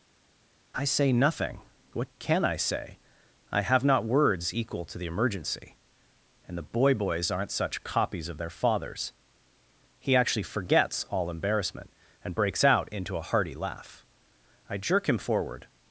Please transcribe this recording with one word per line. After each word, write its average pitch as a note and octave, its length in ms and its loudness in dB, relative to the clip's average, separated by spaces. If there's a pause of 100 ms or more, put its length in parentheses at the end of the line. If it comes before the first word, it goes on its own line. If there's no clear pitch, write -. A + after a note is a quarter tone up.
(760)
I C3+ 60 -2
say C#3 280 4
nothing B2 500 2 (340)
what A#2+ 140 -2 (100)
can F3 240 0
I E2+ 140 0
say? D2 400 -4 (560)
I G#2 80 2
have B2 240 2
not C3 180 4
words A2+ 500 2
equal G2+ 340 -4
to - 120 -12
the E2+ 80 -4
emergency. F#2+ 680 -4 (720)
And F2 100 -6
the E2+ 60 -6
boy B2+ 320 2
boys F2+ 340 0
aren't G2 220 -2
such - 320 -4
copies F#2+ 440 -2
of D#2+ 100 -8
their E2+ 120 -6
fathers! G2+ 640 -2 (880)
He C3 160 2
actually A#2+ 260 2
forgets G#2 720 0
all F#2 180 0
embarrassment, G2 600 -2 (320)
and F#2 100 -4
breaks G2+ 300 0
out A#2+ 280 4
into F#2+ 240 -6
a D#2+ 60 -2
hearty E2+ 360 0
laugh. D2+ 500 -8 (640)
I G#2 80 -4
jerk F3 320 0
him B2 80 4
forward. D#2+ 500 -2 (240)